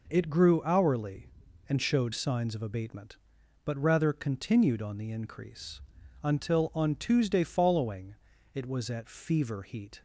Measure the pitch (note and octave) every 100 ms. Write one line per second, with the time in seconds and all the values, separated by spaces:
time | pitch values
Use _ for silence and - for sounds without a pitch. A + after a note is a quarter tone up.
0 | - E3 D#3+ D3+ F3 E3 D3+ F#3 F3 B2
1 | G#2 G2 - - - - - C#3 - C#3+
2 | A#2+ - - B2 A#2 G#2+ A2 A#2 A2+ G2+
3 | G2+ - _ _ _ _ - C#3 D#3 D#3+
4 | D#3 - D3 C3 - A#3 F#3+ A2+ G#2 G#2
5 | A2 A2 A2 - G#2+ A2+ - - - -
6 | - - D3 D3 - E3 D#3+ D#3+ D#3 C#3+
7 | - A#3+ G#3+ F#3+ E3 - F3+ F3 A#2 F#2+
8 | F#2+ G#2 _ _ _ C#3 B2 C3 A#2 A#2
9 | A2+ - - D#3+ A#2+ G2+ G2 A#2 G2+ -